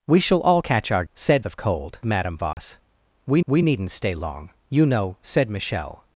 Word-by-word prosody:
'We 165 Hz, +4 st, +6 dB
shall 180 Hz, -1 st, +4 dB
all 180 Hz, 0 st, +5 dB
catch 110 Hz, -9 st, 0 dB
our 90 Hz, -, +2 dB
said -, -, +3 dB
of -, -, -8 dB
cold,' -, -, -4 dB
Madame 90 Hz, -6 st, -2 dB
Voss. 75 Hz, -2 st, -6 dB, 0.5 s
'We 145 Hz, +6 st, +3 dB
we 145 Hz, +6 st, +3 dB
needn't 135 Hz, -, 0 dB
stay 95 Hz, -4 st, -1 dB
long, 75 Hz, +1 st, -10 dB, 0.2 s
you 150 Hz, +3 st, +4 dB
know,' 100 Hz, -8 st, -1 dB
said 140 Hz, -9 st, +1 dB
Michel. 100 Hz, -2 st, -5 dB
110 Hz, 185 wpm, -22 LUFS, -, 0.5 s, We